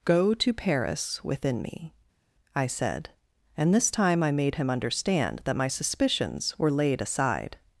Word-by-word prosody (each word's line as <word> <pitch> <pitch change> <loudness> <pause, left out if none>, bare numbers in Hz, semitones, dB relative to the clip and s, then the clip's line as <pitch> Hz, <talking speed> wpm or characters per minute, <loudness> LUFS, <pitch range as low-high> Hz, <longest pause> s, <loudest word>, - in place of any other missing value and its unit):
"Go 175 +5 +5
to 240 +2 +2
Paris 145 - -2
within 135 -4 -2
me," 170 -2 -11 0.6
I 135 -2 0
said, 125 - -4 0.5
and 160 +5 +3
this 235 +1 +5
time 175 -6 +3
I 155 - +2
made 140 -1 0
him 145 -5 -1
understand 130 - -1
that 135 - 0
my 130 0 0
suspicions 260 - -1
were 155 -2 +3
laid 140 -2 +1
aside. - - -2
150 Hz, 155 wpm, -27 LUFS, 135-185 Hz, 0.6 s, Go